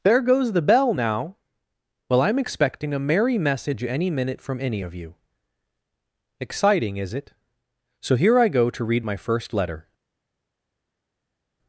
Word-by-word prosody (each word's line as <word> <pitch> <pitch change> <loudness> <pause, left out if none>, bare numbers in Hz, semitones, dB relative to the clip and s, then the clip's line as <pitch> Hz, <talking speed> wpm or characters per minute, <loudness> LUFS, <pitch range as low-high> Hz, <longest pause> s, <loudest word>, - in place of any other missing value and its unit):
There 230 +7 +5
goes 255 -2 +2
the 175 -3 +1
bell 250 - +5
now! 115 - -3 0.7
Well, 125 0 +3
I'm 215 - +2
expecting 150 - -2
a 140 - -2
merry 200 - +1
message 140 - -2
any 135 +10 -2
minute 130 -5 -3
from 135 -1 -7
any 120 -7 -3
of 90 -2 -9
you! 85 -2 -13 1.2
Exciting, 180 - 0
is 100 +2 -6
it? 140 - -8 0.7
So 130 - +1
here 215 - +5
I 240 -2 +6
go 120 - +2
to 120 - -6
read 115 0 -1
my 105 -2 -4
first 115 +5 -4
letter! 85 -5 -4
135 Hz, 150 wpm, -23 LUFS, -, 1.2 s, I